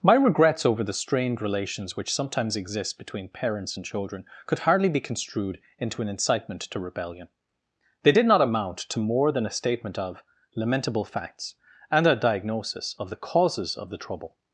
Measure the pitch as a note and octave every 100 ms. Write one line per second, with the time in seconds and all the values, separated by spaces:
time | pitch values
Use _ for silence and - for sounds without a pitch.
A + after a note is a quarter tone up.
0 | F3+ B3+ C4+ D3+ D#3+ D3+ B2 A2 G#2 G2
1 | - C3+ B2+ A#2+ G#2 G2+ G2 - F#2+ -
2 | - - C#3 - A2+ G#2+ F#2 G#2 F#2+ -
3 | - G#2+ F#2+ - A#2+ G#2+ F#2 - F2+ G#2
4 | G2 F#2+ - - - D#3+ - F#3+ F#3+ C#3+
5 | - A#2 - A#2 G2 F#2 _ _ A#2 -
6 | G#2+ G2 - A#2 - F2+ - G#2+ F2+ G2
7 | F2 F2 F2 _ _ _ _ _ _ _
8 | D3 C#3+ A#3 G3 B2+ A2+ F#2+ F2 - A#2
9 | G#2+ A#2+ C#3+ C3 A2 - B2 A#2+ G#2+ G2
10 | F#2 F2 _ _ _ - A2+ C3 B2+ A2
11 | G2+ G#2+ E2+ _ - _ _ - - D3+
12 | E3 A#2+ A#2+ G#2 G#2 A2 G#2 - - -
13 | F#2+ - - E3 F3+ - F2 - F#2+ F#2+
14 | - F2+ E2 _ _